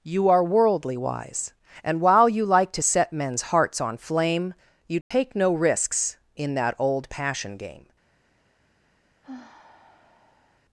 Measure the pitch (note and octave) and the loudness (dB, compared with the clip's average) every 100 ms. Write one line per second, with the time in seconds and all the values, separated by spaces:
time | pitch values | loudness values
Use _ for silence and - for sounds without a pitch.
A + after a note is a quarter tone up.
0 | D#3+ F3+ F#3+ F3+ F3 G#3+ A3+ F3+ C#3 B2+ | -4 0 4 4 4 4 4 2 -2 -4
1 | B2+ B2 - - - _ _ - - E3 | -4 -6 -8 -10 -12 _ _ -10 -4 2
2 | F3+ G3+ A#3 A3 G3+ F#3 F#3+ - - F3+ | 4 6 6 2 2 2 2 -2 0 0
3 | - D#3 C#3 B2 - E3+ D#3 - A#2+ A2+ | 0 -2 -4 -6 0 0 2 -2 -6 -8
4 | - E3 E3 E3+ F#3 F3+ _ _ _ E3 | -4 -2 0 -2 -4 -10 _ _ _ -8
5 | _ B3+ B3+ G3+ F#3 E3 D#3+ A2+ - - | _ -2 -2 0 0 2 2 2 -2 -4
6 | - - _ - D3 C3+ A#2+ - C3+ C3+ | -6 -10 _ -8 -4 -2 -2 0 -2 -2
7 | C3+ - C#3 C3+ G2+ G2 F#2+ C#2 _ _ | -6 -8 -8 -8 -10 -12 -14 -16 _ _
8 | _ _ _ _ _ _ _ _ _ _ | _ _ _ _ _ _ _ _ _ _
9 | _ _ - B3+ A#3+ - _ _ _ _ | _ _ -20 -20 -20 -20 _ _ _ _
10 | _ _ _ _ _ _ _ | _ _ _ _ _ _ _